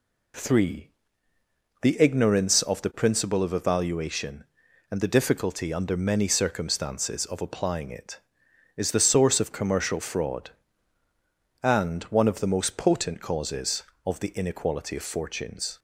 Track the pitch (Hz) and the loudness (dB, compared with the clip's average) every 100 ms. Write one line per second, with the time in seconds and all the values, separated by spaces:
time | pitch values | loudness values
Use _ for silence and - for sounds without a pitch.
0 | _ _ _ - - 123 90 73 - _ | _ _ _ -12 2 4 4 -2 -14 _
1 | _ _ _ _ _ _ _ _ 127 - | _ _ _ _ _ _ _ _ 0 6
2 | 151 131 110 101 95 - - 95 95 - | 4 6 4 4 4 2 2 -2 -2 2
3 | 113 110 104 98 92 90 95 90 87 82 | 2 2 0 0 0 0 2 0 0 -2
4 | 78 - 73 71 - _ _ _ _ 98 | -4 -6 -8 -12 -18 _ _ _ _ -4
5 | 101 127 - 135 95 - 87 80 92 90 | 2 2 2 0 0 -4 -4 -2 0 0
6 | 98 104 98 - 90 - 82 - 76 67 | 2 2 2 2 0 -2 -4 -4 -4 -6
7 | - 62 - 90 87 - 92 85 69 60 | -6 -6 -8 -6 -8 -4 -4 -4 -6 -12
8 | - - _ _ _ _ _ - 104 110 | -14 -20 _ _ _ _ _ -6 -2 2
9 | - 139 131 - - - 101 95 - 82 | 4 6 6 4 -2 -2 0 0 0 -4
10 | - 92 76 62 - _ _ _ _ _ | -2 -2 -2 -4 -10 _ _ _ _ _
11 | _ _ _ _ _ _ 127 120 85 82 | _ _ _ _ _ _ 2 2 2 -4
12 | - 110 110 98 98 95 - - 180 165 | 0 4 4 2 0 0 -2 0 2 2
13 | - 82 - 82 76 67 76 - - _ | -2 -8 -4 -4 -2 -4 -4 -6 -8 _
14 | - 90 101 - 90 - 87 71 - 71 | -6 -4 -6 -4 -6 -2 -2 -2 -6 -10
15 | - 85 78 - - - - - | -6 -6 -6 -8 -10 -8 -10 -10